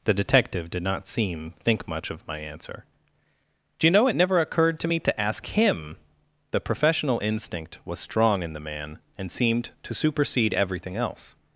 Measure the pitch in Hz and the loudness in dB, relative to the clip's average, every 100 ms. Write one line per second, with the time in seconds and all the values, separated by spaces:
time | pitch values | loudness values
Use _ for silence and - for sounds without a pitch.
0 | - 98 98 135 - 90 82 90 92 95 | 2 0 4 4 4 -6 -4 -4 -2 -4
1 | - - 101 82 80 - - 110 - 80 | -4 -4 -2 -4 -8 -2 0 0 -2 -6
2 | - 80 - 78 76 76 - - _ _ | -6 -10 -8 -8 -8 -12 -12 -14 _ _
3 | _ _ _ _ _ _ _ _ 160 190 | _ _ _ _ _ _ _ _ 4 6
4 | 254 156 180 185 156 - 165 160 165 165 | 4 2 2 2 2 2 2 2 -2 0
5 | - - 104 - - - 226 98 76 78 | 0 0 -2 -2 -2 2 2 0 -6 -12
6 | _ _ _ _ _ 104 - 110 151 160 | _ _ _ _ _ -4 -2 2 2 2
7 | 147 120 107 110 - 85 80 - - 87 | 0 0 0 -2 -4 -8 -8 -12 -8 -8
8 | - 110 113 98 85 78 78 76 76 78 | -2 4 4 4 -2 -6 -6 -6 -8 -12
9 | _ - 95 - 120 117 - _ - 113 | _ -8 -6 0 2 2 -2 _ -8 0
10 | 156 151 143 131 110 101 95 90 92 95 | 0 0 0 2 2 2 0 -2 -4 -4
11 | 120 - - - _ | -4 -6 -14 -16 _